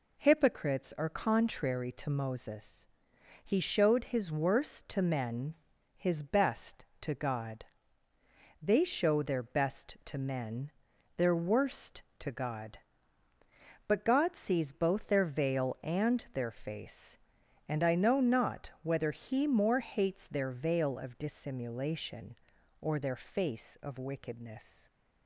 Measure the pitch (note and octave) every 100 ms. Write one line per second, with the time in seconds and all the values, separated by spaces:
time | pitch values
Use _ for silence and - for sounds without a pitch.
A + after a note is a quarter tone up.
0 | _ _ C#4+ D4+ C4 - D3+ C3+ - -
1 | D#3+ - - A3 A3+ - C3+ B2+ B2 -
2 | - C#3+ C3+ B2+ - G#2+ - - - _
3 | _ _ - - - G3 - - G#3 A#3+
4 | - A#3+ F3+ D#3 E3+ A3+ D4+ - - G#3
5 | F3+ D3+ A#2+ A#2 C#3 - _ _ _ _
6 | F3+ D#3 C#3+ G3+ E3 G#2+ - - - _
7 | - C#3+ C#3+ B2 A2+ A2 - _ _ _
8 | _ _ _ _ - _ D#3 A#3+ F4 -
9 | E3 D3+ C#3 C3 A#2+ D3 C#3 - - -
10 | - C#3 C3+ C3 A2+ A#2 C#3+ _ _ _
11 | _ - F3 E3+ E3+ A#3 C#4 - - -
12 | - _ C#3+ B2 B2+ A2 A2 - _ _
13 | _ _ _ _ _ _ - - - G#3
14 | A3+ C4 E4+ - - F3 D3 - E3 G3+
15 | - G3+ F3 C#3+ C3+ C3 C3 - - F3
16 | A3 B3 - C3 A#2 - - G#2 G2+ -
17 | - - _ _ _ _ - D3+ E3+ E3+
18 | G#3 C#4 B3 B3+ F3+ G#2+ - - D#3+ E3
19 | D#3 - - C4 D4+ A#3+ G#3 B3+ - -
20 | G3 - - D3 C3 B2 D#3 E3+ D3 B2
21 | C3 A#2+ D3+ - D3 B2+ A#2+ A#2+ C#3+ D#3+
22 | - A2+ G#2 A2+ _ _ _ _ D3+ D3+
23 | C3+ B2+ - - F3 A2+ - - C#3 B2+
24 | C3 C#3 - A#2 A#2 A2 - - - _
25 | _ _